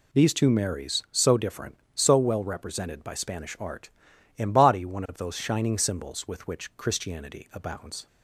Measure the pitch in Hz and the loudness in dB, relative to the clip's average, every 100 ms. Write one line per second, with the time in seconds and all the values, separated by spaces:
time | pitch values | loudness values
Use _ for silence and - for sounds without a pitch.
0 | _ 139 156 - 139 110 98 76 69 - | _ 4 4 6 4 4 0 -4 -4 -6
1 | - - - 120 107 - - - _ - | -4 0 4 4 2 -6 -14 -16 _ 0
2 | - 135 123 110 98 92 87 - 87 73 | 6 6 6 0 -2 -8 -8 -8 -8 -8
3 | 76 78 - 87 78 - 92 71 - _ | -10 -8 -8 -8 -10 -10 -10 -10 -16 _
4 | _ _ _ - 104 117 139 101 90 95 | _ _ _ -6 0 6 6 6 -4 -8
5 | 95 90 90 - - 110 113 107 - 90 | -8 -8 -8 -6 -4 0 0 0 -2 -2
6 | 71 - - 87 - 82 - - - - | -8 -12 -10 -10 -8 -10 -12 -4 -4 -2
7 | 98 82 71 - - 98 98 98 - - | -6 -10 -10 -16 -14 -12 -10 -12 -12 -16
8 | - _ | -16 _